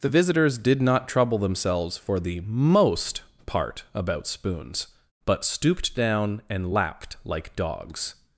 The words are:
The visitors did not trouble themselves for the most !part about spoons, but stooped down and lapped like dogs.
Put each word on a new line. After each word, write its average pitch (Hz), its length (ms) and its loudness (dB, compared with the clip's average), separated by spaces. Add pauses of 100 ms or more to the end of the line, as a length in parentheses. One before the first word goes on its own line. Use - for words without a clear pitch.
The 139 80 -2
visitors 160 480 4
did 131 240 2
not 127 260 2
trouble 120 300 2
themselves 90 580 -2
for 98 240 -2
the 87 220 -4
most 135 800 2 (240)
!part - 380 -2 (100)
about 87 320 -4
spoons, - 640 -6 (380)
but - 200 0
stooped - 500 0
down 107 540 0
and 92 260 -2
lapped - 520 -2
like - 320 -6
dogs. - 580 -6 (220)